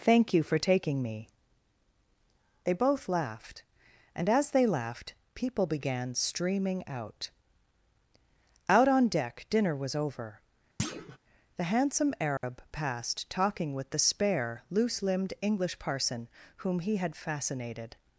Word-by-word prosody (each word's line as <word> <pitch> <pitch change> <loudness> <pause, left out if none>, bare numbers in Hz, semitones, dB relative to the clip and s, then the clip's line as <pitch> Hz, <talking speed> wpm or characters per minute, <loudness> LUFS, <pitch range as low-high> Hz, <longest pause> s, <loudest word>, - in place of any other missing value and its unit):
"Thank 230 -2 +6
you 175 - +6
for 160 +1 +1
taking 155 -6 +2
me." 110 -1 -8 1.3
They 180 - +2
both 270 +8 +1
laughed, 150 - -4 0.5
and 170 - -3
as 275 +6 +5
they 265 -3 +5
laughed, 120 - -3 0.2
people 240 -6 -1
began 130 -5 -3
streaming 185 +5 0
out 120 -6 -8 1.4
out 225 +8 +8
on 265 -3 +6
deck. 145 - -3
Dinner 210 -7 +3
was 135 -1 -4
over. 125 -8 -5 1.2
The 175 - -2
handsome 280 - +3
Arab 135 -5 -3
passed, 130 -6 -3
talking 185 -5 -1
with 135 0 -7
the 155 - -5
spare, 130 - +3
loose 220 +1 +1
limbed 190 0 -1
English 200 -4 -1
parson, 130 -6 -2 0.3
whom 180 -2 -2
he 210 +5 -1
had 175 -4 -4
fascinated. 125 -7 -4
170 Hz, 125 wpm, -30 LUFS, 130-205 Hz, 1.4 s, out